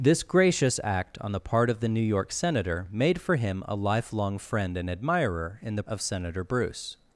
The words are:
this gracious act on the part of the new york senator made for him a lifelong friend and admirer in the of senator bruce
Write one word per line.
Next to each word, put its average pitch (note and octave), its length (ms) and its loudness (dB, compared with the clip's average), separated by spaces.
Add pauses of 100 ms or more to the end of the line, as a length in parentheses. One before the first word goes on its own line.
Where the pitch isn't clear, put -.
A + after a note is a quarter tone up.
this D3+ 200 4
gracious F3+ 600 4
act F#2+ 380 -2
on G#2 100 -6
the G2 80 -2
part A#2 300 2
of A2+ 100 -2
the A2+ 100 0
new A2+ 120 2
york G#2 300 2
senator F#2 600 0
made D3+ 300 2
for F3+ 140 2
him G2 320 -2
a G#2 80 -2
lifelong G2+ 640 0
friend F#2+ 360 -2
and F2+ 140 -2
admirer G2 720 -2
in A2 140 -6
the G#2 120 -2
of G#2 120 -6
senator F2+ 440 -4
bruce - 520 -4 (200)